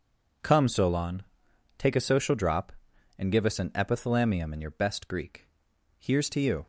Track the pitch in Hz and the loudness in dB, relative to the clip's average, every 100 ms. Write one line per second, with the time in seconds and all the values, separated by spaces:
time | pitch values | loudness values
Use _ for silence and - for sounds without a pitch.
0 | _ _ _ _ - 151 127 - 92 87 | _ _ _ _ 4 4 4 2 2 2
1 | 87 92 - _ _ _ _ - 131 127 | -2 -8 -12 _ _ _ _ -2 0 0
2 | - 135 - 135 87 80 - - _ _ | 2 0 2 0 2 0 -4 -20 _ _
3 | _ - 95 110 104 - 92 - 101 120 | _ -6 0 2 2 -2 -4 -4 -2 -2
4 | 120 120 117 92 80 78 78 - 101 - | 0 0 2 0 -2 -6 -8 -2 -4 -4
5 | - 90 73 - _ _ _ _ _ _ | -6 -6 -6 -14 _ _ _ _ _ _
6 | - 139 143 147 139 80 | -2 0 0 -2 0 0